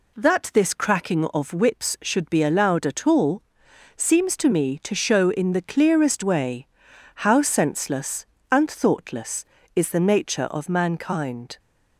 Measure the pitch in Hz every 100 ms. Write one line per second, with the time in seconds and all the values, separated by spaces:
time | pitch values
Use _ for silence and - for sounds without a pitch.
0 | _ - 269 359 - 220 185 - - 185
1 | - 170 156 151 139 170 240 - - -
2 | - 196 160 165 151 175 208 170 - -
3 | 302 320 147 190 _ _ _ - - -
4 | - 330 370 - 294 175 135 139 - 202
5 | - 214 185 - 185 185 - 269 311 320
6 | 302 - 196 165 127 123 - _ _ -
7 | - - 208 254 285 - 151 - - 135
8 | - - - _ _ 277 311 - 220 147
9 | - 123 - - - _ _ - 165 175
10 | 185 208 - - - 156 147 175 175 165
11 | - 165 139 120 120 - _ _ _